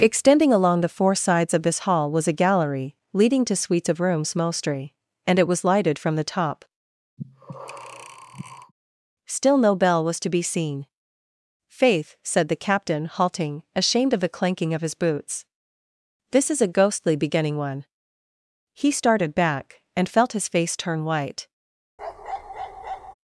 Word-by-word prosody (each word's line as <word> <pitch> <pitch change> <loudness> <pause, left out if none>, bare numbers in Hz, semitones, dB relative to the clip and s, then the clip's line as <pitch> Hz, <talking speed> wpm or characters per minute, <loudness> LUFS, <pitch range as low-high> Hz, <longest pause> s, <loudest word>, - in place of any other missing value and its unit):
Extending 275 +6 +6
along 180 -5 +4
the 175 - 0
four 190 +2 +1
sides 170 -3 +1
of 170 - +2
this 165 -1 0
hall 165 -7 0
was 160 +1 -1
a 170 - +2
gallery, 150 -6 0 0.2
leading 240 +6 +3
to 210 -3 -1
suites 175 -2 -1
of 170 -2 -1
rooms; 175 -3 -1
mostly 150 -5 -3 0.3
and 180 0 +3
it 180 -3 +5
was 180 -1 -1
lighted 180 -5 +2
from 160 -2 -2
the 155 - -1
top. - - -4 2.6
Still 275 +1 +2
no 210 -6 +4
bell 175 -3 +3
was 165 0 -2
to 190 - -4
be 175 -1 -1
seen.' 150 -5 -4 0.8
Faith,' 190 - +1
said 170 -4 +1
the 165 - -1
Captain 180 -5 -2
halting, 165 -3 -3
ashamed 240 +8 +2
of 235 - +2
the 180 - 0
clanking 180 -2 -3
of 160 - -5
his 160 -1 -4
boots,' 160 -5 -3 0.9
this 270 +5 +3
is 300 - -1
a 230 - +5
ghostly 195 -3 +2
beginning 155 0 -1
one' 140 -1 -6 0.9
He 285 - 0
started 220 - +1
back, 155 -5 -2
and 180 +1 0
felt 240 +3 +2
his 210 -4 -3
face 170 -1 0
turn 160 -3 -5
white. 155 -4 -4
175 Hz, 150 wpm, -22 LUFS, 160-195 Hz, 2.6 s, Extending